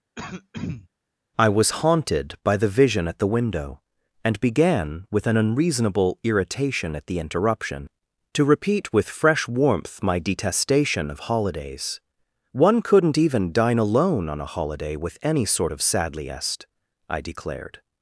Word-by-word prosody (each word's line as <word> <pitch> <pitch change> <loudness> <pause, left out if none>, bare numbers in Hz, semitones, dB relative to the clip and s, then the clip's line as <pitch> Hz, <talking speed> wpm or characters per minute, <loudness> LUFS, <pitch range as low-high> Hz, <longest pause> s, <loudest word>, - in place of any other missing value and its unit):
I 115 -1 +6
was 105 +1 +4
haunted 155 - +1
by 100 -1 +3
the 110 +1 +1
vision 105 -6 +3
at 85 - -10
the 100 +1 0
window, 105 - -3 0.4
and 110 -2 0
began, 115 - +1
with 105 0 -1
an 115 - +2
unreasonable 110 - +1
irritation 110 - -1
at 75 - -11
the 90 -3 -4
interruption, 80 -3 -3 0.5
to 145 - +4
repeat 195 - +1
with 105 -3 +2
fresh 155 0 +3
warmth 130 +4 0
my 90 -4 0
detestation 95 - 0
of 75 +10 -10
holidays. 90 - -4 0.5
One 185 - +5
couldn't 185 -7 +4
even 125 - +2
dine 115 +4 +2
alone 110 - +1
on 75 0 -7
a 70 - -9
holiday 75 0 -6
with 85 +3 -8
any 150 -5 0
sort 95 - +1
of - - -10
sadliest, 70 -3 -1 0.4
I - - -4
declared. - - -11
110 Hz, 140 wpm, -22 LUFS, 85-140 Hz, 0.5 s, I